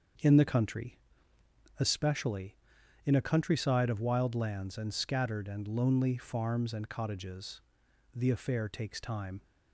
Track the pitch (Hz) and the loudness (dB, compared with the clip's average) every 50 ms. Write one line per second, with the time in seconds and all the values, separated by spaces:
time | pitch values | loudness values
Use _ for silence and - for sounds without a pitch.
0 | _ _ _ - - 147 143 147 143 - - 123 110 - - 110 - 120 - _ | _ _ _ 2 6 8 10 10 8 6 4 2 2 2 -2 -10 -10 -10 -14 _
1 | _ _ _ _ _ _ _ _ _ _ _ _ _ - - - 135 - - - | _ _ _ _ _ _ _ _ _ _ _ _ _ -20 -4 -2 0 0 0 2
2 | - 151 147 - - 127 104 95 95 98 - _ _ _ _ _ _ _ _ _ | 0 0 0 0 -2 -4 -4 -4 -8 -10 -16 _ _ _ _ _ _ _ _ _
3 | _ 143 139 135 - - - 160 156 - 165 - - 143 127 123 123 120 117 104 | _ 2 2 2 4 2 0 0 2 2 0 0 2 2 2 2 2 0 0 -2
4 | 113 120 120 123 127 123 117 120 113 110 104 98 95 95 - 117 110 107 - - | -2 0 0 0 0 0 -2 -2 -4 -2 -4 -6 -6 -6 -6 -6 -6 -6 -4 -6
5 | - - 139 131 127 113 110 107 101 101 101 104 101 104 110 120 123 131 131 127 | -4 -2 -2 -2 0 -2 -2 -6 -6 -6 -6 -6 -6 -4 -2 2 2 4 4 4
6 | 131 131 123 123 - - - 113 113 113 117 120 120 117 113 110 107 - - - | 2 0 -2 -4 -6 -6 -4 -2 -2 0 0 0 -2 -2 -4 -6 -8 -8 -6 -6
7 | 113 107 104 92 92 95 92 92 95 - - - _ _ _ _ _ _ _ _ | -4 -4 -4 -6 -8 -10 -10 -10 -12 -12 -14 -16 _ _ _ _ _ _ _ _
8 | _ _ _ 120 123 127 123 - - - 127 117 110 104 - - 113 101 - - | _ _ _ 0 0 0 0 0 -2 -2 -2 -2 -2 -4 -6 -8 -10 -8 -8 -10
9 | - - 113 104 98 95 92 101 _ _ _ _ _ _ | -8 -6 -6 -6 -6 -8 -10 -12 _ _ _ _ _ _